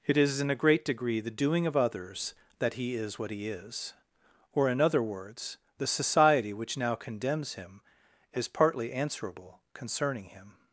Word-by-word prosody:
It 145 - +3
is 140 -1 +4
in 140 - 0
a 140 - +2
great 155 +4 +5
degree 120 -5 -1
the 115 +1 -6
doing 145 +9 +1
of 150 -2 -1
others 100 -7 -1 0.3
that 120 -1 +1
he 125 0 -4
is 110 -1 -5
what 110 -1 -5
he 105 +1 -6
is, 90 -5 -7 0.6
or 140 -2 +4
in 125 +3 0
other 155 -5 +5
words, 105 +1 -7 0.2
the - - -3
society 150 -9 +5
which 115 +5 -5
now 120 -3 0
condemns 130 +6 -4
him 95 +2 -15 0.5
is 125 - -2
partly 135 -7 +2
answerable 95 -10 -6
concerning 125 -3 -3
him. 95 +1 -21
120 Hz, 175 wpm, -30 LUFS, 105-145 Hz, 0.6 s, great